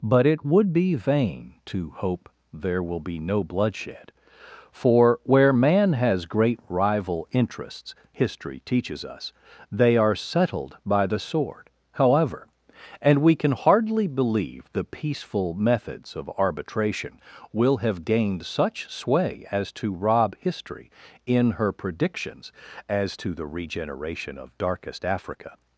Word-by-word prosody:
But 125 +3 +5
it 150 0 +3
would 180 +5 +4
be 175 +1 +3
vain 115 - -1
to 85 -6 -6
hope 90 +1 -5 0.2
there 90 +3 -3
will 85 -1 -5
be 85 +1 -8
no 100 +6 -1
bloodshed, 100 +3 -4 0.6
for 120 -1 +5
where 135 +1 +6
man 165 +10 +5
has 120 - +1
great 110 +5 +1
rival 95 -2 -1
interests 125 -3 -3 0.2
history 65 -1 -4
teaches 125 -1 -2
us - - -10 0.4
they 120 +3 +5
are 110 -2 +4
settled 170 - -2
by 100 -1 +3
the 105 +3 -2
sword; 95 - -4 0.2
however - - +3 0.5
and 145 0 +5
we 165 +1 +7
can 150 -1 +1
hardly 220 - +3
believe 110 - -2
the - - -2
peaceful 105 - -5
methods 110 +4 -2
of - - -9
arbitration 105 -1 -2 0.3
will 125 +5 +3
have 105 -9 -3
gained 100 -3 0
such - - -2
sway - - -1
as 100 -1 -2
to 105 -3 -5
rob 110 +2 +2
history 180 -2 -7 0.4
in 125 -1 +3
her 105 -2 -1
predictions 95 -4 -5 0.4
as 100 -2 -2
to - - -6
the - - -8
regeneration 80 +1 -8
of" - - -17
darkest - - -5
Africa." - - -6
110 Hz, 135 wpm, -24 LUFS, 95-135 Hz, 0.6 s, we